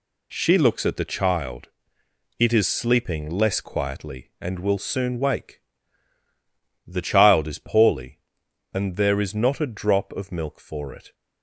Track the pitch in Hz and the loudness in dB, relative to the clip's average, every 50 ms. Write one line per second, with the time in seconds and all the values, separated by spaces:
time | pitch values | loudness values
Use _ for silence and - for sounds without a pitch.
0 | _ _ _ _ _ _ - - - - 185 185 151 120 - - - 95 - - | _ _ _ _ _ _ -10 -4 2 4 4 6 6 2 2 2 -4 -2 -2 -2
1 | 85 - - - 98 92 92 82 71 64 62 62 - _ _ _ _ _ _ _ | -6 -6 -4 -2 0 0 0 0 -2 -6 -8 -12 -14 _ _ _ _ _ _ _
2 | _ _ _ _ _ _ _ _ 117 113 117 110 98 - - - - 117 123 120 | _ _ _ _ _ _ _ _ 0 4 4 2 2 0 -4 -4 0 2 0 2
3 | - - 82 78 76 76 82 98 107 107 - - - - - 78 71 67 67 - | 0 -2 -6 -6 -4 -4 0 0 0 0 0 -4 -10 -6 -4 -4 -4 -4 -6 -10
4 | - 76 67 65 - _ _ _ 85 90 92 87 90 101 101 95 - - - 131 | -10 -10 -12 -12 -14 _ _ _ -6 -6 -6 -2 -2 -2 -2 -2 -4 -6 -4 -2
5 | 127 123 123 120 135 139 123 87 _ - - _ _ _ _ _ _ _ _ _ | -2 -2 -2 -2 -2 -2 -2 -4 _ -14 -20 _ _ _ _ _ _ _ _ _
6 | _ _ _ _ _ _ _ _ _ _ _ _ _ _ _ _ _ - 90 92 | _ _ _ _ _ _ _ _ _ _ _ _ _ _ _ _ _ -6 -6 -6
7 | 85 - - 98 101 107 95 82 78 78 73 - _ - - 110 113 110 80 67 | -4 2 4 6 8 8 6 4 2 -2 -8 -10 _ 0 4 4 6 6 4 0
8 | 62 65 - _ _ _ _ _ _ _ _ _ _ _ - - 101 95 90 98 | -8 -14 -18 _ _ _ _ _ _ _ _ _ _ _ -6 -4 -4 -4 -2 0
9 | 104 101 101 101 104 92 98 107 113 127 139 - 156 127 107 - - 104 98 98 | 2 2 2 0 -2 -2 -2 0 0 0 0 0 -6 -6 -6 -4 2 2 2 2
10 | - _ - - 98 - 92 82 80 76 _ - - - 78 73 71 67 60 58 | 0 _ -8 -8 -8 -6 -4 -4 -4 -6 _ -12 -14 -10 -8 -8 -6 -8 -10 -14
11 | - - _ _ _ _ _ _ | -18 -20 _ _ _ _ _ _